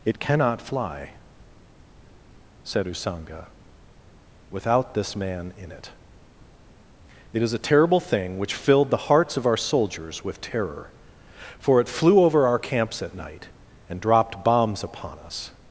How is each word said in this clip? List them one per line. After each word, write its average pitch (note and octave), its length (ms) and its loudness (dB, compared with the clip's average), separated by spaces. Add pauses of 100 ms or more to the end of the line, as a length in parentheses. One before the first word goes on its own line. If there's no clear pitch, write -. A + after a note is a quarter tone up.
"It - 160 -2
cannot C#3 420 0
fly," E2 500 -8 (1500)
said G2 240 -2
Usanga, E2 600 -10 (1000)
"without A#2 440 0
this G#2 240 -4
man F2+ 420 -6
in F2+ 140 -14
it. - 200 -18 (1400)
It A2+ 100 2
is A2+ 80 0
a A2+ 80 -2
terrible E3+ 400 4
thing F#2 400 -2
which G2+ 160 -4
filled C#3 360 4
the A#2+ 140 -2
hearts D3+ 320 2
of A#2+ 80 -4
our A#2 120 4
soldiers F#2 680 -2
with F#2+ 180 -8
terror, - 500 -8 (680)
for C3 220 4
it A#2+ 100 0
flew F3+ 340 6
over D3+ 240 4
our A#2+ 120 2
camps A2+ 460 -2
at F2+ 120 -10
night E2 340 -14 (400)
and F#2 120 -8
dropped A2+ 440 2
bombs A2+ 380 2
upon - 360 -12
us. - 340 -14 (180)